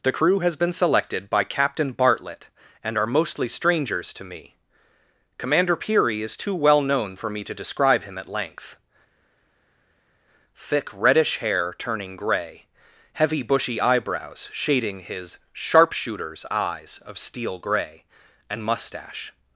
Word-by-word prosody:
The 130 - +3
crew 175 +8 +3
has 175 -2 +1
been 175 +1 +1
selected 100 - +1
by 105 -2 +3
Captain 140 +3 0
Bartlett, 130 -1 +1 0.3
and 115 0 -3
are 105 - +3
mostly 145 -1 0
strangers 160 -2 0
to - - -12
me. - - -14 0.8
Commander 175 +6 +3
Peary 120 - +1
is 110 - -4
too 200 -2 -3
well 150 -2 +6
known 130 -9 -1
for 110 - -5
me 105 0 -6
to - - -7
describe - - +2
him - - -12
at - - -10
length; - - -7 1.8
thick 145 -1 -2
reddish 120 +10 +4
hair 90 -5 -1
turning 100 -5 -5
gray; - - -3 0.5
heavy, 155 -3 +1
bushy 125 -3 +1
eyebrows 125 -1 0
shading 115 -10 0
his 90 0 -9
"sharpshooter's - - +2
eyes" - - -3
of - - -10
steel 115 -7 -5
gray, 80 -1 -3 0.4
and 105 +2 -5
mustache. 115 +1 -5
125 Hz, 135 wpm, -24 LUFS, 105-150 Hz, 1.8 s, well